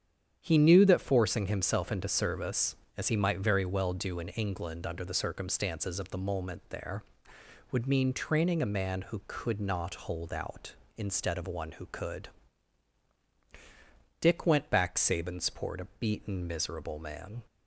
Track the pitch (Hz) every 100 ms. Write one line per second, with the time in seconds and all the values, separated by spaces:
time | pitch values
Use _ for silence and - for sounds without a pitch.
0 | _ _ _ _ - 156 151 175 196 -
1 | - 127 107 110 92 101 - 107 87 101
2 | 92 - 92 87 90 - - - _ -
3 | - 110 101 92 107 98 92 95 92 90
4 | 95 87 85 - 107 95 85 80 85 87
5 | 90 95 92 - 95 - 95 82 95 90
6 | 90 95 98 98 90 85 - - - 101
7 | - - - - - - - 127 127 135
8 | 131 127 - 156 175 170 117 101 95 92
9 | 98 101 - - 120 104 98 90 85 -
10 | - 82 85 82 78 - - - - -
11 | 101 - - 85 85 85 80 - 90 -
12 | 87 90 98 - _ _ _ _ _ _
13 | _ _ _ _ _ - - - - -
14 | _ _ 160 170 175 151 - 101 90 -
15 | - 85 82 90 - - 92 85 87 -
16 | 110 110 - 95 87 82 - 80 78 78
17 | 78 76 85 113 - _